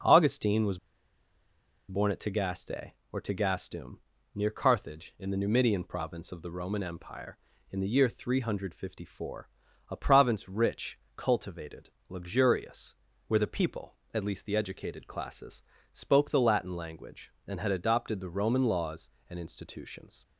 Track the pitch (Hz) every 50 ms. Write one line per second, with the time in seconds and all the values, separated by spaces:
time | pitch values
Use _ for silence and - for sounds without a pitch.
0 | - 110 143 180 170 139 - - - 104 104 110 110 101 95 90 _ _ _ _
1 | _ _ _ _ _ _ _ _ _ _ _ _ _ _ _ _ _ - 92 98
2 | 104 101 95 - - 104 95 104 98 90 90 - - - - - - 80 _ _
3 | _ _ - 98 - - 101 92 104 95 95 90 - - - 82 65 62 92 -
4 | _ _ _ _ _ _ _ 101 104 107 - - - 135 123 110 - - 78 80
5 | - - _ - 95 98 98 98 98 101 110 127 127 117 104 92 90 - - 90
6 | 80 78 82 85 85 - 90 85 85 87 85 90 87 95 104 104 98 87 85 82
7 | - - - - - - - _ _ _ _ _ _ _ - 98 95 101 117 135
8 | 135 117 - - - 123 127 135 117 113 104 95 98 92 - - - 90 - -
9 | 87 - - - 85 73 62 55 - _ _ _ _ _ _ _ _ _ 95 -
10 | - - 139 139 135 123 113 101 - - 95 107 117 104 76 - - - - _
11 | _ _ _ - - - 123 110 - 101 85 80 76 73 - - - - _ _
12 | _ _ - 92 87 87 98 123 131 127 110 78 - - - - - - - _
13 | _ _ _ _ _ _ 110 104 104 - - - 185 175 - - - - _ _
14 | _ _ - 113 98 104 98 - - - 101 107 104 95 95 - - 90 78 73
15 | - - - 85 73 64 - - - 62 - - _ _ _ _ _ _ _ -
16 | - _ 139 143 143 - - 139 123 117 107 98 - 92 90 87 82 82 80 80
17 | 64 57 - - - - _ _ _ - 101 87 90 104 95 90 85 113 117 117
18 | - - 110 95 95 90 82 98 101 113 120 131 131 117 95 87 82 78 78 -
19 | - - _ _ _ _ 87 87 85 82 - - 85 - - 78 - - - -
20 | - - - - - _ _